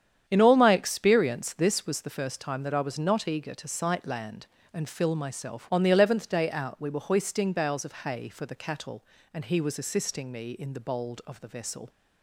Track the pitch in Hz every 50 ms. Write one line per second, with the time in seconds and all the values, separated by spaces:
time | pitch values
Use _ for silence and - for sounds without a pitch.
0 | _ _ _ _ _ _ 196 190 220 233 262 262 247 220 190 - - - - -
1 | - 196 220 233 175 127 120 - - - - - 160 202 - - - - 147 -
2 | - 147 - - 139 135 - - - 147 135 131 139 143 143 147 139 139 - 156
3 | 156 180 214 220 - 175 156 156 143 131 123 - - 143 - - 170 170 175 -
4 | - - 127 117 110 107 107 123 - _ _ _ _ _ - 170 156 - - -
5 | 175 160 165 156 143 135 120 - - 123 117 113 - - 185 175 185 185 185 190
6 | 208 208 233 214 - _ - 170 160 165 - 156 139 127 - _ 147 147 143 147
7 | - - 190 202 - - - 214 202 190 180 175 156 147 143 139 - 160 - -
8 | - 147 127 117 117 113 - - 151 123 127 _ - - 151 143 - 127 117 110
9 | _ _ _ _ _ _ - 160 127 110 175 175 151 147 - - 139 - - 202
10 | - - - - 135 127 123 117 113 120 123 - 139 135 135 127 113 143 131 123
11 | 120 120 120 113 - - 117 - - 113 - 120 110 - - 131 113 127 _ _
12 | _ _ _ _